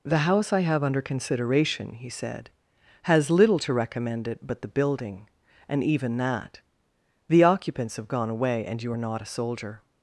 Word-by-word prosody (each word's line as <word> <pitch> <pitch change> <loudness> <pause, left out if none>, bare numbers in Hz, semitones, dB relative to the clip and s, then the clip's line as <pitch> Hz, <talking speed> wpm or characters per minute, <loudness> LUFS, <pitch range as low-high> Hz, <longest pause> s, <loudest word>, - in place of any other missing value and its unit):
"The 160 - +2
house 195 +7 +2
I 195 -2 +3
have 155 -4 +1
under 135 -1 0
consideration," 130 -3 -1
he 120 +2 -13
said, - - -9 0.5
"has 160 -4 +4
little 195 +2 +7
to 145 - -2
recommend 115 -1 -3
it 115 - -8
but 125 - -7
the - - -8
building, 120 -5 -3 0.4
and 140 -1 0
even 130 -5 0
that 125 -2 -4 0.7
The 170 +1 +9
occupants 165 - +2
have 110 -1 -10
gone 115 -2 -2
away, 115 -1 -1
and 115 +2 -7
you 120 0 -5
are 115 - -4
not 110 -1 -5
a - - -13
soldier." 115 -3 -7
125 Hz, 180 wpm, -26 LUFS, 115-155 Hz, 0.7 s, The